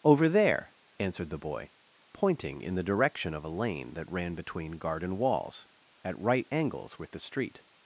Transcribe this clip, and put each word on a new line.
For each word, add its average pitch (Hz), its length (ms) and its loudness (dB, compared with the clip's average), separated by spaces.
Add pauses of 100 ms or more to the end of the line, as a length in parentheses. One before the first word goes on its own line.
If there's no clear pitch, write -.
"Over 147 240 8
there," 170 460 4 (240)
answered 92 320 -2
the 80 80 -6
boy, 73 320 -6 (420)
pointing 107 520 0
in 90 100 -4
the 90 160 0
direction 101 460 2
of 76 100 -6
a 80 80 -6
lane 82 400 -4
that 80 180 -8
ran 87 220 -2
between 80 460 -8
garden 85 380 -4
walls, 107 500 -2 (360)
at 92 140 -6
right 120 340 0
angles 131 460 -4
with - 140 -10
the - 80 -8
street. - 420 -6 (240)